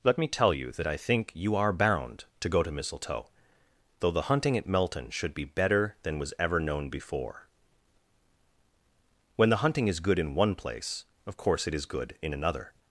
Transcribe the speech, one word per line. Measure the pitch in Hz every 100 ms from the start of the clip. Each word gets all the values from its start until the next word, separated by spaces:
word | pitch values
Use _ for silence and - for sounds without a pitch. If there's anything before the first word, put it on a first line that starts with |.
Let | 127 127
me | 156
tell | - 113
you | 71 62 -
that | 78
I | 73
think | - 120 110
you | 80 101
are | 104 104
bound | 85 107 90 62 - - _
to | 87
go | 85
to | 82
Mistletoe | 71 69 - - 62 - _ _ _ _ _ _ _
though | 90
the | 82 -
hunting | 139 143 120
at |
Melton | - 92 90 - 60
should | - 82
be | 76
better | 71 - 95 104 104 -
than | - 76
was | 71 -
ever | 85 85
known | 78 73 71
before. | 71 - 69 60 - - _ _ _ _ _ _ _ _ _ _ _ _ _ _ _ _ _ _
When | - 113
the | 110
hunting | 151 151 107
is | 82
good | 90 90
in | 78
one | 71 104
place | 87 - 58 - - - _ -
of | -
course | 104 80 -
it |
is | 76
good | - 73 62 -
in | 80
another. | 71 80 67 - _ _